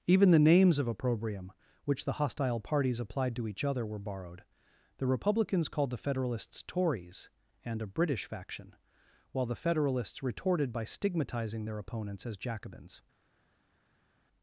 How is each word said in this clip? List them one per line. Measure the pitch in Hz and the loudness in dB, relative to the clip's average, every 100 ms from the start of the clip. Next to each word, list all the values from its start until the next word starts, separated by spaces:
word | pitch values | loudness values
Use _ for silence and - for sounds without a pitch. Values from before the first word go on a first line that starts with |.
| - | 4
Even | 185 190 | 6 8
the | 160 | 8
names | 151 175 190 143 | 8 8 6 4
of | 120 | 0
opprobrium | 110 127 117 113 101 90 - _ _ | 0 0 0 -2 -4 -8 -14 _ _
which | - 139 | -2 -2
the | - | -2
hostile | 123 143 - 131 120 | -2 -2 0 0 -2
parties | - 147 131 117 | 0 2 2 0
applied | 113 - 131 | -4 -2 -2
to | 120 110 | -2 -4
each | 101 | -2
other | 143 127 | -2 -2
were | 110 104 | -4 -4
borrowed. | 104 98 90 87 _ _ _ _ _ _ | -6 -6 -8 -14 _ _ _ _ _ _
The | 131 | 0
Republicans | 127 202 214 220 175 156 | 2 2 2 2 2 0
called | - 135 | 0 -2
the | 123 | 0
Federalists | 143 131 127 117 - - | -2 0 0 -2 -6 -10
"Tories" | - 180 180 110 87 - - _ _ _ | -6 0 0 0 -6 -14 -14 _ _ _
and | 123 113 | -6 -4
a | 104 | -4
"British | - 170 123 | 0 0 0
faction," | - 101 - - 98 - _ _ _ _ _ | -4 -10 -10 -14 -14 -20 _ _ _ _ _
while | 135 | -4
the | 120 | -2
Federalists | 113 170 160 143 127 113 - | -2 0 2 2 0 -2 -4
retorted | 135 - 190 175 135 | -4 -2 0 0 0
by | 117 | -2
stigmatizing | 110 - 202 175 139 120 113 110 107 | -4 -2 0 0 -2 -2 -4 -4 -4
their | 107 | -6
opponents | - 113 104 98 | -6 -6 -6 -6
as | 123 101 | -8 -6
Jacobins. | 123 110 - 92 90 - _ _ _ _ _ _ _ _ _ _ _ _ _ _ | -6 -6 -10 -14 -16 -18 _ _ _ _ _ _ _ _ _ _ _ _ _ _